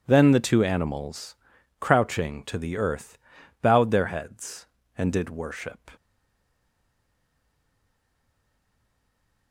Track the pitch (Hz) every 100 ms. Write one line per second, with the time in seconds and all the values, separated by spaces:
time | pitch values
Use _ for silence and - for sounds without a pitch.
0 | - 135 143 131 - 117 95 92 80 69
1 | 71 - - _ _ _ _ _ - 131
2 | 110 - 78 71 - 87 82 95 101 73
3 | - _ _ - - _ 117 117 117 104
4 | 87 85 76 - - - - _ _ -
5 | 92 92 85 82 78 - - - - -
6 | _ _ _ _ _ _ _ _ _ _
7 | _ _ _ _ _ _ _ _ _ _
8 | _ _ _ _ _ _ _ _ _ _
9 | _ _ _ _ _